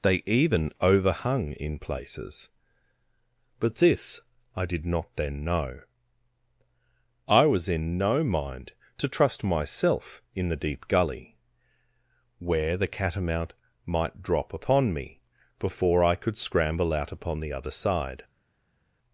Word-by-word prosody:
They 95 -3 +3
even 105 - +3
overhung 95 - +3
in 75 0 -7
places, - - -8 1.1
but 115 -1 0
this 175 +5 +4 0.4
I 90 - -1
did 85 -2 -5
not 85 -2 -3
then 70 0 -4
know. 75 -7 -2 1.5
I 150 - +8
was 95 - +2
in 85 0 -1
no 105 - +2
mind 70 - -3 0.2
to - - 0
trust - - +2
myself 80 -7 +1
in 90 -2 -2
the 80 - -1
deep 75 -1 -5
gully, - - 0 1.0
where 85 -1 0
the 95 0 0
catamount 85 -4 -3 0.3
might 85 -1 -3
drop - - -1
upon 130 -4 +2
me 70 -6 -8 0.4
before 90 -1 +2
I 85 0 +5
could 105 +4 -4
scramble 80 -6 +1
out 75 -2 -2
upon 80 -2 -6
the 75 -2 -6
other - - -7
side. 65 -1 -1
85 Hz, 125 wpm, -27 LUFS, 75-95 Hz, 1.5 s, I